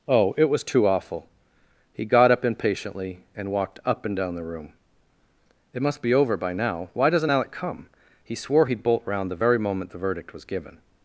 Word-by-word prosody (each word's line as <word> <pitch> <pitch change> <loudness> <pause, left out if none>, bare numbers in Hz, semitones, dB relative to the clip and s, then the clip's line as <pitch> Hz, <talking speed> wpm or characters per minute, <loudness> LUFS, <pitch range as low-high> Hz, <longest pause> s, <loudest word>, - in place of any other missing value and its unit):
Oh, 95 - +4
it 155 - +6
was 150 -1 0
too 125 -6 +3
awful.' 95 -1 -2 0.7
He 110 - -6
got 120 +2 +7
up 125 +1 +3
impatiently 95 -5 -3 0.2
and 100 -2 -7
walked 100 -1 -3
up - - -1
and 105 -2 -3
down 95 -2 -3
the 85 -1 -7
room. 80 -2 -10 1.0
'It 125 - -6
must 145 +1 -1
be 120 +1 +2
over 135 -4 +3
by 90 -1 -4
now. 90 -1 -3
Why 150 - +4
doesn't 160 -3 +2
Alec 135 -2 +2
come? - - -8 0.4
He 115 - -8
swore 150 +5 +3
he'd 125 -4 -4
bolt 115 0 +2
round 95 -2 -3
the 90 +5 -3
very 120 +1 +5
moment 100 -4 -4
the - - -12
verdict 95 -2 -5
was - - -14
given.' - - -9
105 Hz, 205 wpm, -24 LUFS, 95-125 Hz, 1.0 s, got